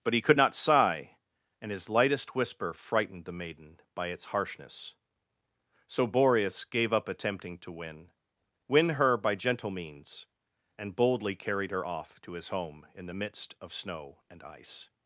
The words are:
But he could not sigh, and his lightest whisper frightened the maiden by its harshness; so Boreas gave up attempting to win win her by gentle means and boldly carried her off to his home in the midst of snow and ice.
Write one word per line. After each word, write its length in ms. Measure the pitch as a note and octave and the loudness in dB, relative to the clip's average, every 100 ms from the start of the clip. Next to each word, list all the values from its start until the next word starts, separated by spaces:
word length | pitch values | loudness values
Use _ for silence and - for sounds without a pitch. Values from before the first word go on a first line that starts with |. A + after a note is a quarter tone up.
But 100 | - | 2
he 80 | A#2 | 2
could 180 | - D3 | 6 6
not 180 | C3 | 6
sigh, 600 | - - D3 G#2 D#2+ C#2+ _ _ _ _ _ | 4 4 6 6 2 -8 _ _ _ _ _
and 100 | A2 | -8
his 180 | G2 - | -8 2
lightest 460 | A2 C3+ C#3 - | 4 4 2 -2
whisper 380 | C3 A#2+ - F#2 | -2 -2 -2 -6
frightened 520 | - - A2+ F#2+ F#2 | -6 0 0 0 -8
the 80 | F2 | -10
maiden 480 | F2 E2+ D2+ D#2 E2 _ | -8 -8 -10 -20 -20 _
by 120 | - F2 | -6 -6
its 240 | F2 - | -6 -2
harshness; 640 | G#2 F#2 - C#2 - - _ _ _ _ _ _ _ _ _ _ | -2 -2 -8 -14 -14 -14 _ _ _ _ _ _ _ _ _ _
so 180 | - B2 | -2 2
Boreas 560 | B2+ C3+ A#2 G2 - | 6 6 6 2 -4
gave 300 | - A#2 A2+ | -4 0 2
up 160 | G#2+ - | 2 0
attempting 500 | F#2 G#2+ G2 F#2 E2+ | -4 -4 -4 -10 -12
to 140 | - | -12
win 380 | E2 E2 D#2 - _ _ _ _ _ - | -10 -10 -12 -20 _ _ _ _ _ 4
win 220 | C#3+ E3+ | 4 4
her 260 | C#3+ C3+ A#2+ | 2 2 2
by 180 | G#2 | 0
gentle 360 | G2+ B2 B2 A2 | 0 0 0 -4
means 560 | F#2 E2 C#2+ - - - _ _ _ _ - | -6 -8 -14 -18 -18 -20 _ _ _ _ -12
and 180 | G#2 | -10
boldly 400 | F2+ B2 B2 G#2 | 2 2 2 -2
carried 360 | F#2+ - G2+ F#2+ | -4 -4 -2 -2
her 140 | F#2+ | -4
off 380 | F2 E2 - - | -4 -6 -8 -18
to 120 | - | -12
his 160 | F2 - | -10 -6
home 360 | F#2+ E2+ D2+ - | -6 -6 -12 -20
in 140 | - F2+ | -14 -10
the 60 | |
midst 400 | F#2 G#2 - - - | -6 -8 -8 -16 -16
of 140 | E2+ | -14
snow 460 | - G2+ E2 C#2+ - _ | -12 -8 -8 -10 -18 _
and 140 | - | -20
ice. 480 | C#2+ D#2 - - - _ | -18 -16 -12 -12 -12 _